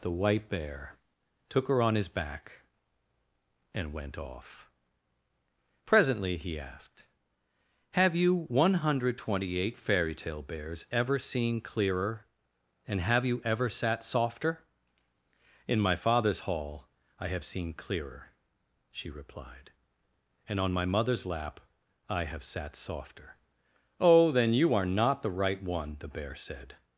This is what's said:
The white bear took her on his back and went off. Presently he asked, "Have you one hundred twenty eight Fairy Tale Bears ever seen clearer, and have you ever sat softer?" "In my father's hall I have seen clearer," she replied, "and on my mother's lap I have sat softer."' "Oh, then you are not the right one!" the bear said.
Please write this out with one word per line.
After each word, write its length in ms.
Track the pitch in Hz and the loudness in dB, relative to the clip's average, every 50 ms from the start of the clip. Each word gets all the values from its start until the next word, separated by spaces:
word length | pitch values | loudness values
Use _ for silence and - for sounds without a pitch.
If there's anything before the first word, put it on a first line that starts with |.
The 100 | - 90 | -4 -4
white 380 | 87 87 98 104 107 110 107 - | -2 2 4 4 4 2 0 -4
bear 480 | 101 87 78 73 67 65 71 - - _ _ _ _ _ _ _ _ _ _ | -6 -4 -4 -6 -8 -10 -12 -14 -16 _ _ _ _ _ _ _ _ _ _
took 200 | _ - 135 131 | _ 0 0 2
her 120 | - 139 123 | 4 2 4
on 140 | 117 113 110 | 4 4 4
his 140 | 107 98 | 2 0
back 540 | - - 95 80 73 76 76 _ - - - _ _ _ _ _ _ _ _ _ _ _ _ _ _ _ _ _ _ _ _ _ _ | -2 -4 -6 -6 -4 -8 -12 _ -18 -20 -20 _ _ _ _ _ _ _ _ _ _ _ _ _ _ _ _ _ _ _ _ _ _
and 220 | - 110 85 76 76 | -8 -6 -6 -6 -6
went 240 | 78 73 71 71 | -8 -8 -8 -10
off. 500 | 78 73 67 62 62 - - - - - _ _ _ _ _ _ _ _ _ _ _ _ _ _ _ _ _ _ _ _ _ _ _ _ | -10 -10 -10 -12 -14 -16 -20 -20 -20 -20 _ _ _ _ _ _ _ _ _ _ _ _ _ _ _ _ _ _ _ _ _ _ _ _
Presently 520 | - 220 220 165 135 123 104 98 92 90 | 6 6 6 6 6 2 0 0 -2 -2
he 220 | 82 80 90 80 76 | -2 -4 -6 -6 -6
asked, 460 | 69 65 67 69 - - _ - - _ _ _ _ _ _ _ _ _ _ _ _ _ _ _ _ _ | -8 -10 -14 -16 -18 -20 _ -20 -20 _ _ _ _ _ _ _ _ _ _ _ _ _ _ _ _ _
"Have 240 | - 180 185 185 165 | 2 2 2 4 4
you 300 | 170 175 175 180 175 160 | 4 4 4 4 2 -2
one 280 | - 120 127 160 190 196 | 0 4 4 4 6 4
hundred 440 | 165 147 156 147 135 123 123 123 | 2 2 0 0 2 0 -2 -2
twenty 320 | - - - 104 95 98 90 | -2 -2 0 0 0 0 0
eight 280 | 87 90 92 110 - | 0 0 -2 -2 -4
Fairy 380 | - - - 104 92 85 80 78 | -6 0 2 2 2 2 0 -2
Tale 260 | - - 82 76 76 | -6 -6 -6 -6 -6
Bears 440 | 73 73 82 78 76 80 85 82 - _ - | -8 -8 -8 -8 -8 -8 -10 -10 -10 _ -2
ever 260 | 120 123 127 139 131 | -2 0 0 -2 -2
seen 400 | - - - 127 117 117 117 113 | -2 -4 -2 -2 0 0 -2 -4
clearer, 680 | - - - 113 101 95 92 90 95 107 113 110 _ _ _ _ _ _ _ _ _ _ _ _ _ | -6 -6 -2 0 0 2 0 0 -2 -4 -6 -8 _ _ _ _ _ _ _ _ _ _ _ _ _
and 140 | - 107 95 | -4 -4 -2
have 240 | 85 101 120 123 123 | 0 2 2 2 2
you 160 | 127 120 120 - | 0 -2 -2 0
ever 260 | 117 110 107 127 113 | -2 0 0 0 -2
sat 360 | - - - 113 113 - - | -2 -2 0 0 0 -2 -4
softer?" 580 | - - 120 117 117 - - - 160 165 - _ _ _ _ _ _ _ _ _ _ _ _ _ _ _ _ _ _ _ _ _ | -2 0 0 0 0 -2 -2 -4 -4 -4 -4 _ _ _ _ _ _ _ _ _ _ _ _ _ _ _ _ _ _ _ _ _
"In 140 | - 123 110 | 0 2 2
my 160 | 104 92 87 | 4 2 2
father's 500 | 85 - 113 117 120 110 107 92 - - | 2 2 2 2 4 4 2 0 0 -2
hall 400 | - 87 78 73 73 73 76 - _ _ _ _ _ _ _ | -4 -4 -2 -4 -8 -10 -12 -16 _ _ _ _ _ _ _
I 80 | 92 | -6
have 160 | 90 92 87 78 | -4 -4 -4 -6
seen 300 | - - 98 85 82 80 | -6 -6 -6 -6 -6 -8
clearer," 560 | - - - 101 85 73 69 64 - - - _ _ _ _ _ _ _ _ _ _ _ _ _ | -10 -6 -6 -6 -4 -4 -8 -12 -16 -20 -20 _ _ _ _ _ _ _ _ _ _ _ _ _
she 180 | - - 87 | -12 -12 -10
replied, 640 | 73 73 67 - - - 67 64 64 67 69 - _ _ _ _ _ _ _ _ _ _ _ _ _ _ _ | -12 -12 -16 -14 -14 -14 -14 -14 -16 -18 -20 -20 _ _ _ _ _ _ _ _ _ _ _ _ _ _ _
"and 140 | - 104 98 | -4 0 0
on 100 | 95 92 | 2 2
my 140 | 92 90 87 | 2 0 0
mother's 400 | 90 92 107 117 123 123 110 - | 2 2 2 2 2 0 -2 -2
lap 340 | 92 85 78 76 76 - - _ _ _ _ _ _ _ _ _ - | -6 -6 -4 -6 -8 -10 -14 _ _ _ _ _ _ _ _ _ -4
I 140 | 101 87 85 | -4 -2 -2
have 220 | 76 76 78 - | -4 -6 -10 -10
sat 320 | - - 87 76 76 - | -8 -8 -8 -8 -8 -10
softer."' 580 | - - - 87 76 69 - - - - - - _ _ _ _ _ _ _ _ _ _ _ _ _ | -10 -8 -8 -8 -8 -10 -14 -20 -20 -20 -20 -20 _ _ _ _ _ _ _ _ _ _ _ _ _
"Oh, 320 | - 175 165 165 165 165 | 6 8 8 8 8 6
then 220 | 135 127 117 113 113 | 4 4 4 6 4
you 200 | 127 160 165 123 | 4 4 4 4
are 140 | 101 92 | 4 2
not 360 | 92 92 101 113 123 - - - | 2 2 2 2 2 2 0 -4
the 80 | 107 | -4
right 300 | 87 92 98 95 98 95 | -2 0 0 0 0 -2
one!" 360 | 95 90 87 82 76 76 76 73 | -4 -4 -2 -2 -4 -4 -8 -10
the 100 | - 71 | -10 -10
bear 280 | - - 73 69 67 | -8 -8 -8 -8 -10
said. 400 | - - - 69 67 69 69 - _ _ _ _ | -10 -10 -10 -12 -12 -14 -18 -20 _ _ _ _